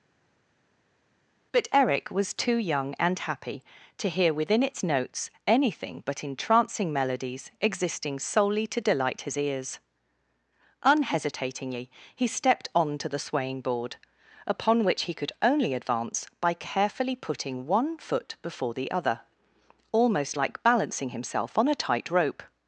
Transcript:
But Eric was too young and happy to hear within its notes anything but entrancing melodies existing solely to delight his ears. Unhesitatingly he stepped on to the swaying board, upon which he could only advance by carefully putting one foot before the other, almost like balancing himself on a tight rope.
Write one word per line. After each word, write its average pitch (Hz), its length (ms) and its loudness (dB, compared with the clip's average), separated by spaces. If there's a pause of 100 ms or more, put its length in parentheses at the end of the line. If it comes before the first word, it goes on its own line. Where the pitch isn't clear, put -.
(1500)
But 240 200 2
Eric 220 380 4
was 190 240 -2
too 240 220 0
young 143 420 0
and 180 200 2
happy - 440 -6 (360)
to 202 100 -2
hear 165 240 2
within 156 300 2
its - 200 -4
notes 143 480 -2 (160)
anything 233 580 0
but - 180 -4
entrancing 175 720 0
melodies 131 580 -2 (100)
existing 165 600 -2
solely 208 480 0
to - 120 -2
delight 135 420 0
his 139 140 -6
ears. 139 440 -4 (1000)
Unhesitatingly 135 1080 0 (240)
he 247 120 0
stepped - 480 0
on 151 240 2
to 151 100 -6
the 143 100 -4
swaying 131 440 -4
board, 120 340 -4 (500)
upon 226 380 2
which - 180 2
he 170 120 -4
could - 180 -6 (100)
only 240 320 2
advance 117 520 -4 (140)
by 170 140 2
carefully 254 640 -2
putting 131 500 -6
one 269 320 0
foot - 440 -4
before 131 300 -4
the 131 180 -6
other, 139 300 0 (720)
almost 214 440 2
like - 280 -2
balancing 180 480 2
himself 120 460 -2
on 240 100 4
a 302 80 2
tight - 360 -2
rope. 165 320 2 (240)